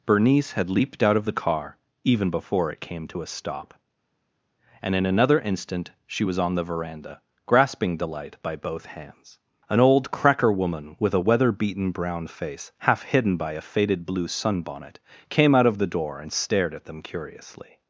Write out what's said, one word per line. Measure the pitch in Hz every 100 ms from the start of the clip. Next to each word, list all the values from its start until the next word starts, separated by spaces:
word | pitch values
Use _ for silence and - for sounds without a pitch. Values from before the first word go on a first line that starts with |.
Bernice | - 104 117 143 139
had | - 90
leaped | 95 131 -
out | 107
of | 107
the | 104
car | - - 78 73 - _ _
even | 127 117 95
before | 82 - 98 80
it | -
came | - 85 80
to | 87
a | 78
stop, | - - 71 - _ _ _ _ _ _ _ _ _ _ _
and | 98
in | 95 95
another | 95 127 147
instant | 104 95 - 90 85 _ _
she | -
was | 101 92
on | 87
the | 90
veranda | 85 85 80 78 - - _ _ -
grasping | 120 135 - 95 82
Delight | 85 76 73 -
by | 82 78
both | 85 80 -
hands. | 78 73 - - _ _ _ _
An | 110
old | 127 135 -
"cracker" | - 143 135 120
woman | 98 90 80 76 80
with | 101
a | 95
weather | 92 117 127
beaten | 104 104 95 95
brown | 87 87 85 80
face | - 82 69 - _
half | - 113
hidden | - 135 110 87
by | 80
a | 78
faded | - 107 104 92 85
blue | 95 85
sunbonnet | - 110 95 80 73 71 - _ - _
came | - 151
out | 135 120
of | 101
the | 95
door | 87 78 69
and | 76
stared | - - 104 85
at | 73 -
them | 78
curiously. | - 90 71 - - - - _